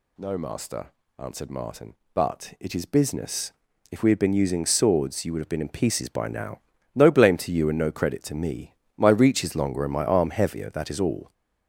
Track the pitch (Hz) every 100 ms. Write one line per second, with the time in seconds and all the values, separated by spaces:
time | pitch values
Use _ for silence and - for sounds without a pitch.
0 | _ - 98 95 71 53 - 57 - _
1 | _ - 65 - 65 67 58 - 55 _
2 | _ - 76 - - - 92 90 85 143
3 | 139 71 52 - - _ _ _ _ -
4 | 110 104 98 98 95 87 80 - 120 82
5 | 67 - 85 82 76 80 73 - 120 -
6 | 64 - 110 110 107 107 _ _ _ 123
7 | 151 143 107 85 - 85 78 78 78 -
8 | 76 - - 73 82 60 82 _ _ -
9 | 107 107 135 - 87 80 69 65 71 71
10 | - 92 82 92 98 - 50 - 78 73
11 | 90 52 - _ _ _